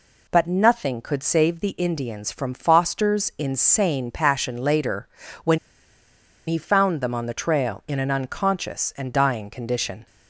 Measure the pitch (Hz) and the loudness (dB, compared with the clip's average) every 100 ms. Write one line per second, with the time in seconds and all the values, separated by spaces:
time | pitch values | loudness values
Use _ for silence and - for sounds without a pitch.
0 | _ _ _ 175 165 185 220 240 139 120 | _ _ _ 2 2 4 4 4 -2 -4
1 | - 143 - 165 156 170 202 - 175 156 | -2 -4 2 2 2 2 -6 -2 -2 -2
2 | 123 104 104 - 131 127 - 165 170 - | -4 -6 -10 -6 -6 -2 4 6 4 -2
3 | 208 208 - - 139 135 - 240 190 139 | 0 0 -2 -4 -4 0 2 2 2 0
4 | 123 - 151 131 - 120 135 156 131 101 | -4 0 2 2 -4 -2 0 0 0 -4
5 | - _ - - - 160 _ _ _ _ | -8 _ -20 -6 0 0 _ _ _ _
6 | _ _ _ _ - 165 - 196 196 156 | _ _ _ _ -4 -4 2 2 4 0
7 | 127 120 117 - - 151 123 95 - 139 | -4 -4 -4 -4 0 0 0 -4 -4 -2
8 | 135 135 131 - 196 190 - - - - | 0 -2 -4 -2 0 0 -6 -6 -8 -6
9 | 131 131 139 117 101 - 117 123 - 98 | -4 0 0 0 -6 -8 -4 -2 -4 -8
10 | 110 _ | -16 _